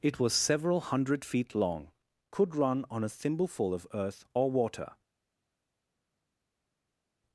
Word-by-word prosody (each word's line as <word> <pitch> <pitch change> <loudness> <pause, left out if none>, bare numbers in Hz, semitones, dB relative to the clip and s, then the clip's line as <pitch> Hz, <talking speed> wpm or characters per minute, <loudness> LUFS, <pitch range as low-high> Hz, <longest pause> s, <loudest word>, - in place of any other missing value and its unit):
It 145 -2 0
was 120 -2 +3
several 170 +4 +4
hundred 135 -1 0
feet 125 0 -2
long 90 -8 -1 0.4
could 200 -5 +1
run 135 -2 +1
on 115 -1 -4
a 110 - -2
thimbleful 150 - -2
of 90 0 -6
earth 100 -2 -5
or 130 +2 +3
water. 125 -4 -2
130 Hz, 125 wpm, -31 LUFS, 110-150 Hz, 0.4 s, several